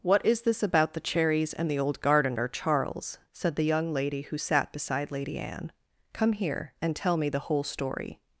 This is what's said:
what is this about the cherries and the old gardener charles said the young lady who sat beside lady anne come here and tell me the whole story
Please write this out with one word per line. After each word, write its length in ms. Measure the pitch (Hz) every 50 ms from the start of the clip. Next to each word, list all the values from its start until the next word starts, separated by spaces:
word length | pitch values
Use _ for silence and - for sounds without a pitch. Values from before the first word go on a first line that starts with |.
what 240 | - 180 190 202 -
is 160 | 208 240 226
this 220 | - 233 220 - 220
about 300 | 185 - 160 156 156 -
the 140 | 160 -
cherries 460 | - - 170 160 160 156 156 156 151 -
and 160 | - 165 160
the 80 | 147
old 240 | 139 139 143 143 -
gardener 460 | - 143 147 151 135 131 127 113 120
charles 720 | 123 - - - 160 151 139 131 - - - - - - - _ _
said 240 | _ - - 170 151
the 140 | 165 156 156
young 240 | 156 156 165 165 156
lady 300 | 135 139 143 143 143 143
who 140 | - 156
sat 360 | 147 - - 160 143 - - -
beside 380 | 147 - - 135 143 147 -
lady 260 | 139 139 139 151 151
anne 340 | - - - - - - 156 _ _ _ _ _ _ _ _
come 220 | - - 220 226 214
here 400 | 208 202 156 - - - - _ _
and 140 | - 165 156
tell 220 | - - 185 175
me 120 | 160 151 147
the 160 | - 143 -
whole 180 | - 156 143 143
story 560 | - - - 143 131 - - - - - _ _ _ _ _